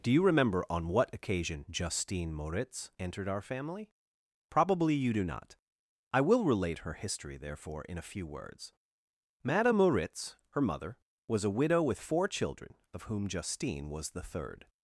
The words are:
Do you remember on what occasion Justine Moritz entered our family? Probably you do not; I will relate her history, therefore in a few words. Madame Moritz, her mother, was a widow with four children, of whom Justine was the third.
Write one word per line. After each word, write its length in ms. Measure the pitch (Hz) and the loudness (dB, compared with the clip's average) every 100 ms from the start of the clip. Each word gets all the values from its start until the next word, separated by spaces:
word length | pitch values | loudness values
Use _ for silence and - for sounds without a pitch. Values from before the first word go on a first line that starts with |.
Do 100 | 120 | 4
you 120 | 143 | 4
remember 420 | 190 160 127 90 - | 6 6 4 2 0
on 200 | 85 82 | -2 0
what 260 | 101 - | 0 0
occasion 500 | - - 92 85 78 - | -4 -2 -2 -2 -6 -8
Justine 640 | 82 85 - - 92 82 | -6 -4 -4 -4 -4 -4
Moritz 560 | 78 76 87 127 - - - | -6 -4 -4 -6 -10 -14 -8
entered 300 | 92 101 98 | -8 -6 -4
our 140 | 101 | -6
family? 500 | - 131 147 190 214 _ _ _ _ _ _ | -6 -8 -6 -10 -14 _ _ _ _ _ _
Probably 460 | 151 175 185 160 | 4 4 4 4
you 180 | 147 127 | 4 4
do 100 | 107 | 2
not; 340 | 90 62 - - _ _ _ _ _ | 0 -2 -10 -20 _ _ _ _ _
I 100 | 131 | 2
will 220 | 143 247 | 6 6
relate 360 | 185 107 87 80 | 6 4 2 -2
her 140 | 82 | -6
history, 440 | 82 101 - 73 69 | -6 -6 -8 -10 -10
therefore 460 | 71 73 - 76 | -10 -10 -10 -10
in 160 | - 85 | -8 -10
a 100 | - | -8
few 160 | 104 | -10
words. 480 | 82 71 - - - _ _ _ _ _ _ _ | -8 -10 -12 -14 -18 _ _ _ _ _ _ _
Madame 320 | 127 175 240 | -2 2 4
Moritz, 640 | 220 185 110 78 - - - _ | 6 6 6 0 -6 -12 -14 _
her 100 | 147 | 0
mother, 380 | 123 76 85 - _ _ - | 0 0 -8 -12 _ _ -4
was 160 | 110 | 0
a 100 | 101 | 0
widow 300 | 101 156 170 | 0 2 4
with 160 | 151 104 | 2 -2
four 300 | - 160 196 | 0 0 0
children, 460 | - 87 67 - - _ | -2 -4 -4 -16 -20 _
of 100 | 90 | -14
whom 240 | - 107 101 | -6 -4 -2
Justine 640 | 92 - - 143 71 73 | -4 -6 -6 -6 -6 -6
was 220 | 76 78 | -8 -8
the 120 | 87 | -10
third. 440 | - 87 62 50 - _ | -8 -8 -8 -12 -20 _